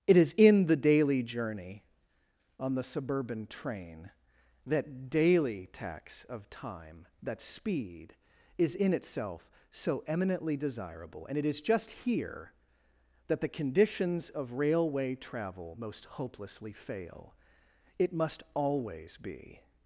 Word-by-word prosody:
It 195 - +10
is 165 -4 +7
in 210 -3 +10
the 160 -1 +6
daily 150 -3 +5
journey, 110 -5 -6 0.7
on 130 0 -2
the 130 - -1
suburban 130 -6 -4
train, 85 -6 -9 0.6
that 130 -2 -3
daily 155 - +4
tax - - -10
of 110 -4 -13
time, 80 -1 -13
that - - -7
speed 100 - -6 0.4
is 170 - +2
in 195 -3 +2
itself 100 - -5 0.2
so - - -3
eminently 165 -2 0
desirable, 95 - -8
and 140 +2 -5
it 150 - 0
is 150 0 -1
just 225 +4 +1
here 240 0 -4 0.7
that - - 0
the - - 0
conditions 175 +3 +1
of 130 -5 -7
railway 145 -2 +1
travel 95 -10 -10
most 110 -3 -10
hopelessly 110 -4 -10
fail. 90 -4 -12 0.6
It 180 0 +2
must 160 -1 -2
always 130 - -3
be - - -14
135 Hz, 125 wpm, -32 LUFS, 105-160 Hz, 0.7 s, It